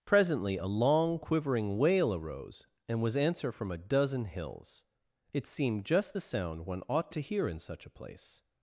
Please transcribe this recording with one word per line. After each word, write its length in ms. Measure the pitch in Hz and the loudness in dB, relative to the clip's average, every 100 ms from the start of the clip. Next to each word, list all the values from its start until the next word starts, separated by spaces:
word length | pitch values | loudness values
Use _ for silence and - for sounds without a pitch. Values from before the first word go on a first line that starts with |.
Presently 520 | - 208 180 139 98 92 | 6 6 6 2 0 0
a 80 | |
long, 540 | 92 104 127 156 165 165 | 0 2 4 4 2 -2
quivering 580 | - 160 147 120 104 101 | 0 0 2 0 0 2
wail 360 | 151 190 139 | 4 4 2
arose 540 | 90 78 67 65 - - _ - | 0 -4 -8 -10 -14 -20 _ -4
and 140 | 117 | 0
was 140 | 113 | 2
answer 360 | 131 147 175 131 | 2 2 2 -4
from 200 | - 101 | -4 -4
a 60 | 85 | -4
dozen 480 | 92 135 139 131 | 2 2 2 0
hills. 580 | 107 90 73 50 - - _ _ _ _ _ | -4 -4 -6 -8 -14 -20 _ _ _ _ _
It 140 | 147 | -6
seemed 400 | - - 135 107 | -4 -2 0 0
just 300 | 98 170 208 | 0 0 0
the 80 | 196 | -6
sound 440 | - 110 87 80 | -4 -2 -2 -4
one 180 | 82 92 - | -6 -6 -2
ought 220 | 143 - | -2 -2
to 80 | 156 | -8
hear 260 | 143 208 135 | -4 -2 -2
in 120 | 82 | -4
such 260 | - 82 | -8 -12
a 60 | - | -14
place. 500 | - - - - - _ _ | -16 -16 -14 -16 -18 _ _